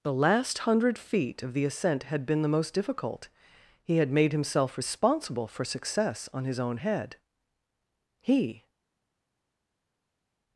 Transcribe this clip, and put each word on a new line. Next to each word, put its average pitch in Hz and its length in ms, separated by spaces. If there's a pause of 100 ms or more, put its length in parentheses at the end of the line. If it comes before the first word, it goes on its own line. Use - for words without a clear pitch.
The 143 100
last 175 460
hundred 226 380
feet - 460
of 127 100
the 139 120
ascent 143 380
had 143 220
been 156 160
the 151 80
most 156 240
difficult. - 540 (560)
He 165 140
had 147 140
made 151 200
himself 143 440
responsible 135 720
for - 160
success - 720
on 131 100
his 131 160
own 120 180
head. 156 420 (1040)
He 156 420 (1900)